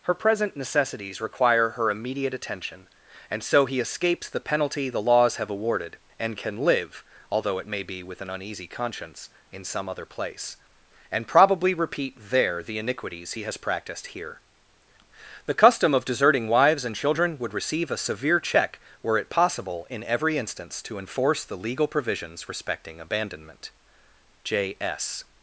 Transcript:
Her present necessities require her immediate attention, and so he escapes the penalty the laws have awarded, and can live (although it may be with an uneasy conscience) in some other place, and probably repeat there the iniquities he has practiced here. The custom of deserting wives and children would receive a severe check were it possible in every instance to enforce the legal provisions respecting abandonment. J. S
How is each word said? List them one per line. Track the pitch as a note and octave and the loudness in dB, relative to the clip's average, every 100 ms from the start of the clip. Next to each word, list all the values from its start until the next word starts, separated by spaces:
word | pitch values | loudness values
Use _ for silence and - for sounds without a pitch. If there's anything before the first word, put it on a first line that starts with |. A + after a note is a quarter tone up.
Her | - | 0
present | F3+ A3 G#3+ G#3 C#3+ | 2 2 2 -2 -4
necessities | C3 D3+ C3+ A#2 G2 F#2+ | 0 0 0 -4 -8 -6
require | A2 - B2 A#2 A2+ | -8 2 4 6 4
her | A#2 A2+ | 2 0
immediate | G#2 A#2+ C3+ C3+ | 0 -4 -2 -4
attention, | B2+ - G2 - F#2 - _ - - - | -4 -6 -6 -8 -12 -20 _ -20 -20 -8
and | A2 | -6
so | - D3 | 4 4
he | C3 C3 | 6 0
escapes | A2+ - F3 F3 - | -2 0 0 0 -4
the | B2 | -6
penalty | - D3+ C#3+ D3+ C3+ | -2 0 0 -2 -2
the | A#2 | 0
laws | A2 A#2+ A#2+ | 6 6 6
have | - G#2 | 2 -4
awarded, | G2+ A2 G#2 E2+ - _ - | -2 0 -2 -4 -12 _ -6
and | A2+ G#2+ | -6 -4
can | A2+ G#2 | -6 0
live | D#3 A#2+ E2+ - - - - | 2 2 0 -10 -20 -20 -4
(although | G#2+ A2 F#2+ | -2 0 -2
it | F#2+ | -4
may | G#2 | -6
be | F#2 F#2 | -6 -10
with | F2+ F#2 | -10 -10
an | F#2+ | -8
uneasy | F#2+ G2+ G2+ F2+ | -8 -8 -10 -10
conscience) | - A#2+ G#2+ E2 - - _ _ | -6 -6 -6 -12 -14 -20 _ _
in | G2 | -12
some | F#2+ G#2 G2 | -6 -6 -6
other | F2+ E2 | -8 -10
place, | - F#2+ - - - _ _ _ - - | -6 -8 -6 -12 -12 _ _ _ -20 -6
and | G#2+ A2+ | -6 4
probably | E3 F#3+ F3+ F#3 | 8 8 6 0
repeat | E3 E3 - C3+ - | 0 -4 -2 -6 -8
there | G#2 B2+ G#2+ F2 | 0 2 2 0
the | E2+ A2 | -4 -4
iniquities | A2+ B2+ F#2+ E2+ E2+ | -4 -4 -8 -10 -10
he | A2+ | -6
has | G#2+ - | -6 -6
practiced | - F2 - E2+ - | -2 -4 -4 -12 -10
here. | - D#2+ - _ _ _ _ _ _ _ - - - | -10 -10 -12 _ _ _ _ _ _ _ -20 -20 -12
The | - | -4
custom | C#3 A3+ - E3 | 8 8 8 4
of | C3+ | 4
deserting | - A2+ C#3+ C#3 A2 | 2 4 4 4 4
wives | A#2+ C#3+ D#3 | 6 6 4
and | B2 | -4
children | G#2+ C#3+ D3+ F3 D3 | -2 0 2 0 -2
would | A#2 | -4
receive | G2+ - D#3 E3 | -4 -4 -4 -2
a | A2+ | -4
severe | - G2+ C#3 E3+ | -4 -2 0 0
check | - G2+ F#2+ - - - | 2 2 0 -6 -20 -8
were | A2+ A2 | 0 0
it | - | 2
possible | - F3 - F#2+ F2 F2+ | 2 2 2 -6 -8 -8
in | A#2 | -10
every | - A#2 D#3 D3+ | -2 0 2 0
instance | A2+ - F2 - | -4 -8 -12 -12
to | - G#2 | -8 -8
enforce | F#2+ - C3+ D3+ | -6 0 0 0
the | - F#2+ | -4 -6
legal | A2 C3 D3+ | -4 0 0
provisions | D3+ A#2 G2+ E2+ E2 - | 0 -2 -4 -6 -12 -12
respecting | - - E2 - E2 | -8 -6 -6 -6 -14
abandonment. | E2 G#2+ G#2 D#2+ D#2 - - _ _ _ _ _ _ _ | -4 -2 -2 -8 -16 -18 -20 _ _ _ _ _ _ _
J. | - G#2+ G2 - | -2 0 0 -2
S | G2 D2+ - - - _ | -4 -4 -6 -8 -14 _